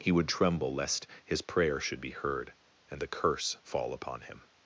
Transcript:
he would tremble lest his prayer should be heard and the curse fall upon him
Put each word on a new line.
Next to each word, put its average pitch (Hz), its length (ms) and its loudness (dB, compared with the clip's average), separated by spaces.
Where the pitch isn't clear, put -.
he 90 100 2
would 85 160 6
tremble 82 460 2
lest 69 320 -2
his - 200 -2
prayer 76 360 2
should 64 220 -4
be 65 80 -6
heard 67 440 -4
and 73 100 -10
the - 80 -4
curse - 560 0
fall 62 300 -2
upon 64 280 -8
him - 220 -16